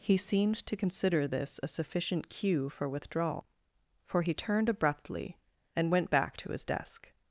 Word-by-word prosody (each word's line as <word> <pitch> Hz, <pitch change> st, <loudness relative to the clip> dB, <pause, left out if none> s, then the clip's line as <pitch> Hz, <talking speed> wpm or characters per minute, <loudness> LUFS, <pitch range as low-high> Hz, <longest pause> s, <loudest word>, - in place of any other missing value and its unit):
He 200 Hz, -2 st, +5 dB
seemed 205 Hz, +2 st, +3 dB
to -, -, -2 dB
consider 185 Hz, -6 st, +2 dB
this 135 Hz, +1 st, -2 dB
a 135 Hz, -, -3 dB
sufficient 170 Hz, +2 st, -2 dB
cue 170 Hz, -10 st, 0 dB
for 145 Hz, 0 st, -4 dB
withdrawal, 155 Hz, +3 st, -3 dB, 0.6 s
for 175 Hz, -, +1 dB
he 170 Hz, -1 st, +1 dB
turned 215 Hz, +6 st, +1 dB
abruptly 160 Hz, -3 st, -1 dB, 0.4 s
and 165 Hz, 0 st, +2 dB
went 180 Hz, -1 st, +4 dB
back -, -, +3 dB
to -, -, -8 dB
his -, -, -5 dB
desk. 460 Hz, +2 st, -6 dB
175 Hz, 165 wpm, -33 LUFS, 150-200 Hz, 0.6 s, He